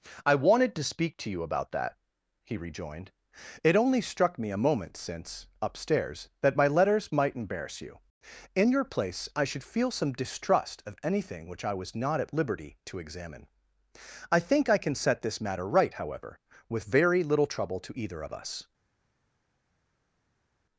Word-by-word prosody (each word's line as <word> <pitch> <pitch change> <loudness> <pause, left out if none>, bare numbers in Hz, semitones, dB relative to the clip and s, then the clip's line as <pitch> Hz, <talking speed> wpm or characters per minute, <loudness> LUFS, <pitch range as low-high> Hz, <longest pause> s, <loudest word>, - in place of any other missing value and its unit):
"I 145 - +7
wanted 225 - +6
to 155 - -4
speak 165 +3 -2
to - - -7
you 90 -4 -4
about - - -3
that," - - -3 0.5
he - - -7
rejoined. 85 +2 -10 0.5
"It 160 +3 +7
only 245 +3 +5
struck 180 - 0
me 110 -2 -3
a 100 - -4
moment 105 - +1
since, 85 -1 -9
upstairs, - - -2
that 140 -1 +4
my 145 0 +6
letters 195 +8 +4
might 140 -2 +2
embarrass 115 -6 -7
you. - - -14 0.6
In 200 +6 +6
your 275 +1 +3
place 95 - -4
I 150 - +3
should 140 -1 -4
feel 240 - -1
some 160 - -1
distrust 125 0 0
of 105 - -11
anything 190 - -3
which 90 - -11
I 100 - -2
was 95 -1 -8
not 135 +7 -1
at - - -4
liberty 80 - -3
to - - -9
examine. 85 -3 -12 0.8
I 170 - +7
think 275 +10 +2
I 210 -2 +6
can 155 -5 -2
set - - +1
this 110 -2 -3
matter 95 -3 -4
right, - - +4
however, - - -9 0.3
with 115 -1 -4
very 175 - +5
little 150 -1 +3
trouble 95 0 -4
to - - -12
either 90 -9 -7
of - - -10
us. - - -8
140 Hz, 170 wpm, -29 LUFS, -, 0.8 s, I